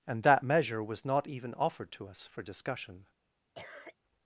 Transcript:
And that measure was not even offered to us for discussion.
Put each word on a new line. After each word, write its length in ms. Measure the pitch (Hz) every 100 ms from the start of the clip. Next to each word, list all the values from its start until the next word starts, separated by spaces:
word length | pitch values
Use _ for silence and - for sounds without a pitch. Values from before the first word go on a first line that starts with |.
| -
And 160 | 117
that 220 | 143 139
measure 400 | 127 160 120 110
was 220 | 107 107
not 220 | 135 139 -
even 280 | 131 120
offered 360 | - 160 - 98
to 160 | -
us 240 | 98 92 -
for 120 | -
discussion. 640 | 101 95 - 123 - 92 98 _ _ _ _ - - - - _ _ _